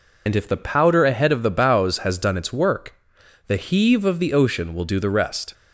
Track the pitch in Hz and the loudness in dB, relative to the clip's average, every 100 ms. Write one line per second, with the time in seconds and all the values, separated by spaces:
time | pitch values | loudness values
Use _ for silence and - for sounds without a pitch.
0 | _ _ 107 104 - 95 - 143 165 170 | _ _ -2 -2 -2 -6 -2 2 4 4
1 | 139 117 151 135 113 90 131 117 92 - | 2 2 0 2 0 0 2 2 2 -2
2 | 98 90 104 92 - 123 185 131 - _ | -4 -2 -2 -2 -6 -2 -2 -2 -8 _
3 | _ _ - _ - 98 - 185 226 247 | _ _ -20 _ -6 -4 0 2 4 2
4 | 196 170 175 143 131 - 82 82 85 98 | 0 -2 0 2 2 0 -6 -6 -4 -2
5 | 98 104 92 - - - _ | 0 0 -2 -4 -12 -16 _